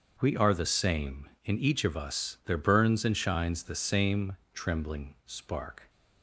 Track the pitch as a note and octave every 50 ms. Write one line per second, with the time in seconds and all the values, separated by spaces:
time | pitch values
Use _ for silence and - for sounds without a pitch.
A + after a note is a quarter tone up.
0 | _ _ _ - B2+ C#3 D3+ - G#2+ G#2 G2+ E2+ E2 - - - - F#2+ E2+ D#2
1 | C#2+ C#2 C2+ C#2 C#2+ - - _ _ - G2+ A2 C#3 C3+ D3 - - F#2 D2 D#2
2 | D2 C2+ - - - - - _ _ - F2+ D#2+ D2+ G2+ G2 G#2+ A2+ A2+ A2+ G#2
3 | - A2+ G#2+ - - G2+ F2 E2 E2+ E2+ F2 E2 - - - - - - G#2 G2+
4 | G2+ G2 G2+ G2+ G2+ G2 G2 - _ _ _ - - F#2 E2 D#2+ D2+ D2+ D#2 D2
5 | C#2 C#2+ - _ _ - - - - - F2 D2 - - - - - _ _ _
6 | _ _ _ _